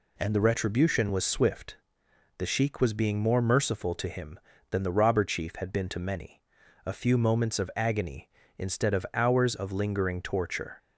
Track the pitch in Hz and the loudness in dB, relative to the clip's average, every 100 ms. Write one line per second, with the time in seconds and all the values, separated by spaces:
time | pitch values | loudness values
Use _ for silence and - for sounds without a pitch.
0 | _ _ 104 104 110 117 107 113 160 - | _ _ 0 4 4 2 0 2 2 2
1 | 101 95 - - 117 - - - _ _ | 0 0 -2 2 2 0 -16 -18 _ _
2 | _ _ _ - 92 - 139 - 120 107 | _ _ _ -8 -4 0 0 2 0 2
3 | 110 104 107 123 117 131 - 107 87 87 | 0 0 2 2 4 4 2 -4 -4 -4
4 | 90 92 76 - _ _ _ 98 95 92 | -6 -8 -12 -16 _ _ _ -2 0 4
5 | 110 113 101 - 80 - 92 101 92 - | 4 4 0 -2 -6 -6 -4 -4 -2 -4
6 | 92 95 - _ _ _ - _ - - | -4 -6 -10 _ _ _ -20 _ -10 -4
7 | 123 123 113 113 113 - 92 - 113 104 | 2 4 4 2 0 -2 -4 -2 -2 0
8 | 87 69 - _ _ - 95 - 110 98 | -4 -8 -18 _ _ -8 -8 -2 0 0
9 | - - 120 127 123 - 98 98 104 101 | -2 0 2 2 2 -2 -6 -2 -2 0
10 | 92 90 - 98 85 - - - _ | -2 -2 -4 -4 -4 -6 -10 -14 _